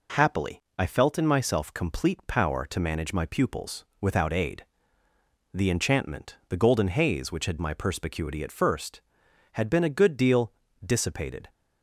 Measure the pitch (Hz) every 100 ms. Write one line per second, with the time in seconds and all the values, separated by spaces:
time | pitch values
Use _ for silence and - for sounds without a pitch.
0 | _ - 151 - 73 - _ - 92 -
1 | 139 160 156 139 - 82 78 - 85 -
2 | 180 190 - 131 85 65 69 - 85 78
3 | 80 92 82 - 127 - - - _ _
4 | 98 92 78 85 80 - - _ _ _
5 | _ _ _ _ _ 92 95 87 - 135
6 | - 69 - - _ 90 113 117 95 90
7 | 160 76 64 82 - 80 80 78 98 -
8 | 80 - 76 76 67 - 180 82 - -
9 | _ _ _ _ _ - 110 170 170 135
10 | 202 131 127 123 117 _ _ _ 92 120
11 | - - 69 62 - _ _ _